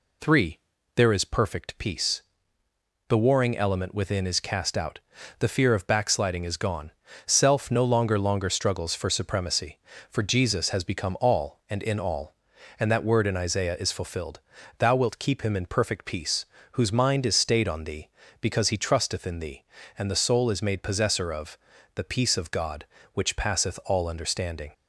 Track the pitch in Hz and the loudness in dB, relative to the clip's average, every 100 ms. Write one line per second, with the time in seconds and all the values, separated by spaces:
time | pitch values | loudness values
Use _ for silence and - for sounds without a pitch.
0 | _ _ - 151 85 - _ _ _ - | _ _ 4 4 4 -6 _ _ _ 4
1 | 117 101 - - 110 90 - - 107 85 | 4 4 0 0 0 -2 -10 -8 -6 -4
2 | - - _ _ _ _ _ _ _ _ | -4 -4 _ _ _ _ _ _ _ _
3 | _ 113 117 135 120 - 101 92 92 104 | _ 4 6 4 2 2 0 0 -2 -4
4 | 98 101 92 87 - 101 - - 80 - | -2 0 0 -2 -2 -4 -2 -4 -4 -8
5 | _ - - - 110 - 131 107 - 107 | _ -20 -20 -4 -2 2 4 4 2 0
6 | - - 98 87 87 85 101 82 78 _ | 2 0 0 -2 -6 -2 -2 -4 -10 _
7 | _ - - - 139 139 - 120 127 120 | _ -18 0 4 6 4 2 2 4 4
8 | 117 104 101 101 92 - 104 92 85 - | 4 2 2 2 0 0 0 0 -4 -4
9 | 98 - 92 101 90 - 76 - _ - | -2 -2 -2 -2 -2 -4 -4 -16 _ -20
10 | - - 101 123 127 98 - 98 90 92 | -6 -4 0 2 2 0 -2 -2 -4 -4
11 | 95 92 123 95 73 _ _ 101 101 104 | -4 0 2 2 -2 _ _ -6 -4 -2
12 | 95 76 - _ _ _ - - 110 110 | -2 -4 -8 _ _ _ -20 -4 0 2
13 | 107 113 101 92 90 98 90 87 92 - | 4 2 2 -2 -2 -2 -2 -2 -4 -4
14 | 90 92 80 - _ - - _ 117 131 | -8 -8 -8 -12 _ -20 -20 _ 2 4
15 | 120 - - 135 110 101 87 - 113 104 | 0 0 -2 -2 -2 -2 0 0 0 -2
16 | - 92 78 - - - - - 113 113 | -6 -6 -4 -4 -6 -20 -8 -2 0 2
17 | 131 139 123 90 - 117 104 80 78 78 | 2 2 2 0 2 2 2 -4 -8 -10
18 | - _ - _ 110 117 104 107 - 135 | -14 _ -20 _ -2 0 0 0 2 2
19 | - 90 92 85 80 67 _ - - - | 2 -4 -6 -6 -8 -10 _ -20 -20 -6
20 | 101 95 - 123 123 98 104 98 - 98 | -2 0 2 2 2 0 -2 -2 -2 0
21 | 107 - 87 78 76 - _ - _ - | 0 0 -4 -6 -10 -16 _ -20 _ -10
22 | - - 123 - 82 92 80 76 - - | -4 -2 0 -2 -2 -6 -6 -8 -14 -20
23 | - - 95 - 107 95 95 - - 95 | -8 -4 -2 -2 -2 0 -2 -4 0 0
24 | 85 82 82 - 90 80 73 _ | 0 -4 -4 -4 -4 -6 -12 _